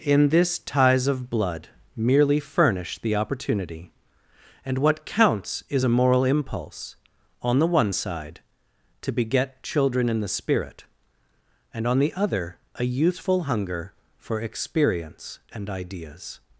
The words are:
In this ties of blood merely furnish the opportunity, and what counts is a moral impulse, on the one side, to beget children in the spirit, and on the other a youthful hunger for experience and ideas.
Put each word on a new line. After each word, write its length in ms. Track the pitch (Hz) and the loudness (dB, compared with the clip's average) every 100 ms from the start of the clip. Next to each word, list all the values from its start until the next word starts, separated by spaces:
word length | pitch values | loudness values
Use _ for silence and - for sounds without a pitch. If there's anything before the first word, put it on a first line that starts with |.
In 260 | 147 143 147 | 4 4 6
this 280 | 160 175 - | 4 2 -4
ties 480 | - 143 127 131 | -4 2 4 4
of 240 | 131 131 123 | 2 -2 -2
blood 380 | 117 95 82 82 - _ | -2 -2 -4 -10 -20 _
merely 440 | - 113 139 143 147 | -2 2 4 4 2
furnish 580 | - - 147 92 90 - | 0 2 2 2 -6 -6
the 180 | 110 | -2
opportunity, 800 | 104 107 135 - 107 87 82 87 _ _ _ _ _ - _ | 0 -2 -4 -2 -2 -2 -10 -14 _ _ _ _ _ -20 _
and 140 | 135 131 | -6 0
what 260 | 147 156 | 2 0
counts 580 | - - 214 104 - - _ | -6 2 2 2 -6 -12 _
is 160 | 139 | 0
a 60 | 127 | 2
moral 340 | 120 127 127 | 2 4 2
impulse, 720 | 131 151 135 95 80 - - - _ _ _ _ | 2 0 -2 -8 -8 -14 -18 -20 _ _ _ _
on 160 | 123 127 | 0 2
the 80 | 165 | 4
one 260 | 170 107 | 2 2
side, 500 | 95 101 82 76 82 _ _ _ _ _ _ | -2 -4 -6 -8 -16 _ _ _ _ _ _
to 100 | - | -6
beget 520 | 113 113 127 135 _ | -4 0 0 0 _
children 440 | - 151 139 127 120 | -4 0 2 2 0
in 140 | 113 | 0
the 80 | 101 | -2
spirit, 540 | - - 127 73 - - _ _ _ _ _ _ _ _ | -6 -2 -2 -2 -12 -20 _ _ _ _ _ _ _ _
and 140 | 113 113 | -4 0
on 100 | 131 | 2
the 160 | 151 | 0
other 440 | - 202 107 87 - _ | 0 -2 -2 -4 -12 _
a 80 | - | -6
youthful 640 | 127 123 165 175 - 185 | -4 0 0 0 -2 -2
hunger 500 | 143 113 95 87 82 _ _ _ | 0 -2 -2 -6 -8 _ _ _
for 240 | - 110 | -6 -6
experience 1000 | 110 - - 160 135 87 80 - - - _ | -4 -8 -4 0 2 0 -6 -14 -18 -18 _
and 160 | - 101 | -10 -6
ideas. 720 | 95 90 92 80 80 - - _ | -6 -6 -10 -10 -14 -16 -18 _